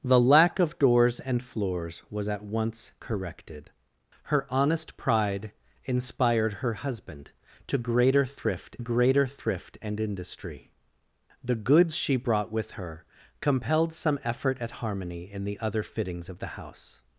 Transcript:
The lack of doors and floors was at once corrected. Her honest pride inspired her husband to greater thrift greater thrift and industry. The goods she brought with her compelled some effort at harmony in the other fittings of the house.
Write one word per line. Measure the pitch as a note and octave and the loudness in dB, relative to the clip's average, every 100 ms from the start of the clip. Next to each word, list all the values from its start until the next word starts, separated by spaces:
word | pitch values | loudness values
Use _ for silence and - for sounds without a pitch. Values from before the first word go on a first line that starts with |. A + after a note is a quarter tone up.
The | B2+ B2+ | 4 4
lack | B2 D3 E3+ - | 8 6 6 2
of | E3 - | -2 4
doors | C3 A#2+ A#2+ A#2+ | 4 6 4 0
and | C3+ B2 | -4 -4
floors | - A2 G2 F2 E2+ - _ | -4 -4 -2 -2 -6 -10 _
was | G#2 G#2 | -4 -4
at | G#2 | -4
once | G#2 A2 A2 - - _ | -4 -2 -2 -4 -14 _
corrected. | - G#2+ F2+ - - D2+ D2 _ _ _ _ _ | -6 -4 -4 -8 -14 -14 -16 _ _ _ _ _
Her | - D3 - | -2 -2 0
honest | C3 C#3 D#3+ - - | 2 2 0 -4 -6
pride | - A2+ G#2 G2 G#2 _ _ _ | 0 2 2 -2 -6 _ _ _
inspired | - B2+ B2+ - B2 A#2 A2 G2+ | -2 -2 -2 0 2 4 0 0
her | A#2+ | -4
husband | A2 C#3 A#2+ - D2 - _ _ - - | -2 -6 -6 -8 -14 -14 _ _ -20 -4
to | C3 | -4
greater | A#2+ A#2+ B2+ C3+ B2+ | 0 4 4 4 0
thrift | - A2+ F2+ - - | -2 -2 -2 -8 -10
greater | A#2 A#2 B2 C3+ C3 | -2 4 4 4 2
thrift | - A#2 F2+ - - | -2 -2 -2 -6 -10
and | G#2+ G#2 | -6 -2
industry. | G#2+ F#2+ F2 - F2+ D2 - _ _ _ _ _ _ _ | -2 -4 -6 -8 -10 -10 -16 _ _ _ _ _ _ _
The | B2 A#2 | -4 -2
goods | G#2 D#3 E3+ - | 4 6 6 0
she | - C3 | 0 0
brought | B2 G#2+ G2 | 2 0 0
with | A2 G#2+ | -4 -4
her | - F2+ D#2+ _ _ - _ | -8 -8 -10 _ _ -20 _
compelled | D3+ C3 B2 D#3 E3 | 0 0 2 0 0
some | - D#3+ C#3+ A#2+ | 0 -2 0 -4
effort | A#2+ C3+ C3 | -2 -2 -2
at | A#2 - | -6 -6
harmony | A2+ G2 F2+ F2 F2+ | -4 -4 -4 -8 -8
in | G2+ G2 | -6 -6
the | G#2 | -4
other | A2+ G#2+ | -2 -2
fittings | G2+ - F#2 F2 E2 | -4 -4 -4 -4 -8
of | F2+ | -10
the | E2+ - | -10 -10
house. | D#2 - - - _ | -12 -12 -16 -18 _